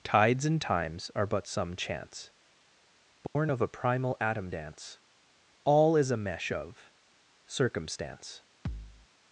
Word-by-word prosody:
Tides 120 +7 +5
and 155 0 +2
times 85 - -2
are 105 -2 +1
but 100 -2 -2
some 90 -4 -4
chance - - -6 0.9
Born 150 +1 0
of 135 -4 0
a - - +2
primal 125 +1 0
atom 110 -4 -1
dance. 80 -4 -10 0.7
All 155 +2 +7
is 145 -3 +4
a 125 - +2
mesh 95 -6 -4
of - - -8 0.5
Circumstance. 80 - -3
110 Hz, 120 wpm, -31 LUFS, 95-140 Hz, 0.9 s, All